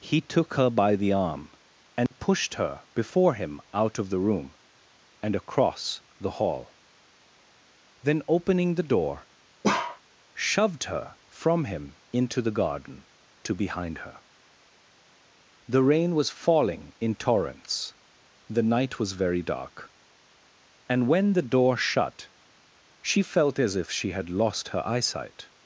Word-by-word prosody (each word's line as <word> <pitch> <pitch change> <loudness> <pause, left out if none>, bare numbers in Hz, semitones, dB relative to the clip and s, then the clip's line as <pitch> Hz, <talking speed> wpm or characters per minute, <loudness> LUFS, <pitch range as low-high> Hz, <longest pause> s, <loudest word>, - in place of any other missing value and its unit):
He 150 - +2
took 165 0 0
her 130 -2 +5
by 105 -2 +4
the 100 0 +1
arm, 80 -6 -1 0.5
and 125 +1 -1
pushed 195 -2 +1
her - - -4
before 165 +10 +3
him 75 - -7
out 110 +3 +1
of 110 -4 -3
the 95 -1 -2
room, 95 -8 -1 0.7
and - - -1
across - - 0 0.2
the - - -6
hall; - - -2 1.3
then 150 +3 +2
opening 175 +1 +2
the 180 - -1
door, 455 +3 0 1.1
shoved 195 -9 +1
her - - -7
from 165 -1 +1
him 75 - -9
into 125 0 0
the 115 -1 -1
garden, 70 - -3 0.4
to - - -2
behind 85 -2 -5
her. - - -15 1.5
The 130 +2 +5
rain 160 +5 +4
was 150 -2 +2
falling 165 -3 +1
in 110 -2 -1
torrents, - - -1 0.6
the 115 +1 +1
night 120 +4 +1
was 105 -4 -1
very 90 -2 0
dark, - - -8 1.0
and 125 -1 +3
when 190 +7 +5
the 180 -6 +2
door 125 +1 +4
shut, - - 0 0.7
she 200 - +3
felt 165 -8 +2
as 100 -7 +2
if 90 -4 -3
she - - -2
had 85 - -5
lost 105 -1 0
her - - -2
eyesight. 120 +2 -2
120 Hz, 135 wpm, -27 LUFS, 100-160 Hz, 1.5 s, her